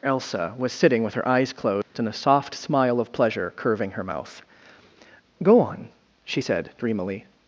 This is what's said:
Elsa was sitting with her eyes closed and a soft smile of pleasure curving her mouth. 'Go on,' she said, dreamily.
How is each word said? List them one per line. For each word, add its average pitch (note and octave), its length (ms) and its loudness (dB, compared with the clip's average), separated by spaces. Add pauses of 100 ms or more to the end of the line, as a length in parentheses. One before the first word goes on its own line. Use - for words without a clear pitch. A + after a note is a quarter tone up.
Elsa A2 540 -2
was B2+ 160 -4
sitting B2 300 4
with G#2 100 -2
her - 140 -2
eyes B2+ 260 2
closed G2+ 460 -2
and A#2 80 -2
a G#2+ 60 -6
soft C#3 420 2
smile B2+ 440 0
of A2+ 120 -4
pleasure A2 440 0
curving G#2+ 360 -2
her G#2 120 -8
mouth. D#2+ 380 -10 (1000)
'Go G#3 180 8
on,' A2 280 -6 (360)
she - 160 -4
said, F2 380 -2
dreamily. G2+ 480 -4 (220)